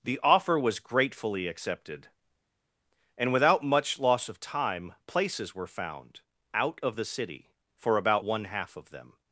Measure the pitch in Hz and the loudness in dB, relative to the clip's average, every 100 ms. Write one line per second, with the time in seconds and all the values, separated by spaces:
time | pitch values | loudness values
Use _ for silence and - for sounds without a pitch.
0 | 113 135 143 185 180 160 123 104 - 123 | -6 0 4 4 4 2 2 0 0 2
1 | 135 - 110 98 90 - - 87 - 73 | 2 -2 -4 -2 -4 -6 -6 -6 -8 -12
2 | - _ _ _ _ _ _ _ _ _ | -14 _ _ _ _ _ _ _ _ _
3 | _ - 123 127 147 180 143 143 - - | _ -4 0 4 6 4 2 0 0 0
4 | 131 123 - 101 - 139 123 90 87 - | 2 2 0 -12 -8 -4 -2 -4 -10 -16
5 | - 175 196 - 95 92 90 - 87 73 | -4 -2 -2 -4 -8 -8 -10 -8 -8 -10
6 | 60 - _ _ _ 110 135 - 135 110 | -16 -20 _ _ _ -2 -2 -2 -6 -4
7 | 107 - 87 69 _ _ _ _ 117 107 | -6 -6 -8 -10 _ _ _ _ 0 2
8 | 101 107 101 110 98 101 92 87 - 69 | 4 2 2 -4 -4 -8 -8 -12 -16 -18
9 | 62 _ _ | -18 _ _